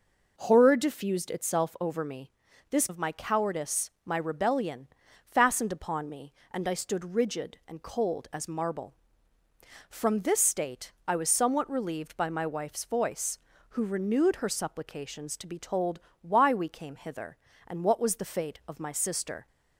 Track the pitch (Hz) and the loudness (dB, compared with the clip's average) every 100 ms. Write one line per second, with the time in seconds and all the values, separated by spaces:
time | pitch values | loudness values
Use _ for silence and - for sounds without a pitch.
0 | _ _ _ _ - 226 254 277 294 - | _ _ _ _ 6 10 10 8 2 -2
1 | 196 185 - - - 170 165 - 175 160 | -2 -2 -4 -6 0 0 0 -2 -4 -4
2 | 151 131 135 _ _ - _ 294 - 175 | -6 -8 -14 _ _ -20 _ 0 0 -2
3 | 160 - - 220 208 165 147 - - _ | -6 -6 0 0 2 -2 -2 -4 -4 _
4 | - 165 160 151 208 269 185 127 139 _ | -4 -2 -2 0 2 2 -2 -8 -16 _
5 | _ - _ - 247 - 220 175 - 156 | _ -20 _ 4 4 4 -2 -4 -4 -4
6 | 151 143 143 _ _ 180 180 180 - 185 | -4 -10 -16 _ _ -4 -2 -4 -2 -4
7 | 175 196 240 175 135 - - 160 - - | 0 0 2 -2 -8 -12 -16 -16 -8 -2
8 | 208 147 - 156 160 160 170 156 143 _ | 0 -2 -6 -10 -6 -2 -2 -4 -10 _
9 | _ _ _ _ _ _ - - - - | _ _ _ _ _ _ -20 -20 -20 -2
10 | 226 214 208 427 - - 147 127 - _ | 0 2 2 2 2 0 -4 -6 -16 _
11 | - 175 160 - 247 277 - 269 190 160 | -2 0 2 2 2 2 0 -2 -2 -4
12 | 156 - 165 160 160 151 147 - - 233 | -8 -4 -2 -2 -2 -4 -6 -8 -4 0
13 | 175 - - - _ _ _ - 208 196 | 0 -2 -6 -8 _ _ _ -4 -2 -2
14 | 196 247 349 - 208 - 165 - 160 151 | 0 4 2 2 -4 -4 -6 -8 -10 -10
15 | 143 - 151 - 170 170 - 190 175 170 | -10 -10 -10 -10 -10 -12 -2 0 0 -2
16 | _ _ 170 214 277 226 160 - 151 139 | _ _ 2 6 6 4 -2 -6 -14 -12
17 | 160 - 92 - _ _ - 170 180 226 | -12 -10 -12 -14 _ _ -10 0 2 4
18 | 233 - 190 - 156 - - 151 151 147 | 2 -2 -4 -4 -4 -8 -14 -10 -8 -4
19 | - 160 - 85 - _ _ | -2 -4 -6 -10 -12 _ _